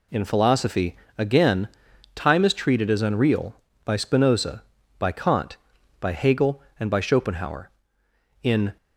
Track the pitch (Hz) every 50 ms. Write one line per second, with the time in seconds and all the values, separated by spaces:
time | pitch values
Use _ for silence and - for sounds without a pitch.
0 | _ _ - 110 98 - - 104 107 117 131 127 - 123 - 98 90 87 - -
1 | - _ _ - 107 104 123 156 175 139 98 92 101 - _ _ _ _ - _
2 | - _ _ - - 151 151 175 196 196 - - - 151 131 113 110 101 110 104
3 | 113 107 104 104 131 156 117 90 - 110 - _ _ _ _ _ _ - 107 104
4 | - - 143 131 135 135 123 104 - - - - _ _ _ _ _ _ _ _
5 | 101 92 - - - 185 143 95 67 - - _ _ _ _ _ _ _ _ _
6 | - 92 87 - - 135 135 135 143 139 139 - _ _ _ _ 110 104 101 98
7 | 95 - 135 127 - - 90 82 85 73 78 71 - _ _ _ _ _ _ _
8 | _ _ _ _ _ _ _ _ - 123 117 107 104 98 - _ _ _ _